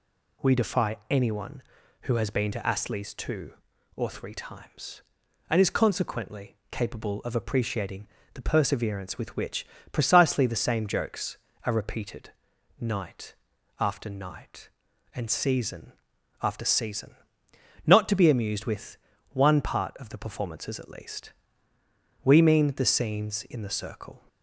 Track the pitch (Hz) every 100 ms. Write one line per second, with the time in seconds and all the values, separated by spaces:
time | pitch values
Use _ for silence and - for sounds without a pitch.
0 | _ _ _ _ 135 123 110 131 107 110
1 | _ 139 120 104 104 131 - _ _ _
2 | - 117 107 110 104 107 110 110 - 107
3 | 101 - - 104 80 - _ _ _ -
4 | 117 - 107 107 - 101 - - - -
5 | _ _ _ _ _ 165 185 - 220 -
6 | 160 - 101 107 101 _ _ - 120 110
7 | 107 101 123 117 - 135 117 113 98 98
8 | 101 _ _ - - 160 143 127 113 101
9 | 95 - 113 - 101 - - - - -
10 | 143 180 170 - 127 113 - 117 107 101
11 | 80 - - - _ _ - 113 101 117
12 | 104 - - _ _ _ _ _ 117 104
13 | 92 - - _ _ _ _ _ 104 -
14 | 107 98 92 - - - - _ _ _
15 | _ - 117 - 139 131 110 85 - _
16 | _ _ _ _ 107 - 113 - 110 101
17 | - - _ _ _ _ _ - - 208
18 | 202 185 165 127 107 107 - 107 - -
19 | _ _ _ 127 147 151 - 110 92 -
20 | 113 101 104 - 95 82 - 110 - -
21 | - - - _ _ _ _ _ _ _
22 | _ _ 131 151 165 156 147 139 120 -
23 | 113 104 107 - - 120 101 - 82 -
24 | - - _ _